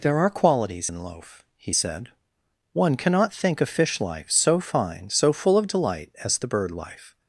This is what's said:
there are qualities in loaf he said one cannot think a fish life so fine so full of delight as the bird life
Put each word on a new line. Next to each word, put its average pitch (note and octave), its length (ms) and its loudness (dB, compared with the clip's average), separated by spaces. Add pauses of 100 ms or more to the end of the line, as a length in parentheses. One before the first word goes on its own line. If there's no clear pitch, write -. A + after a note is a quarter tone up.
there D3 160 2
are F3 120 2
qualities A2+ 600 2
in E2+ 180 -6
loaf E2+ 400 -14 (140)
he - 160 -6
said F2+ 400 -4 (640)
one E3+ 240 2
cannot F3+ 360 2
think F3 280 -2
a C#3 60 2
fish - 340 -2
life E2 300 -6
so - 280 4
fine F#2 520 -4
so D3 220 2
full F#3+ 240 2
of G#3 120 2
delight F#2+ 420 -2 (120)
as - 160 -2
the B2 100 -6
bird G2 240 -2
life - 420 -14 (140)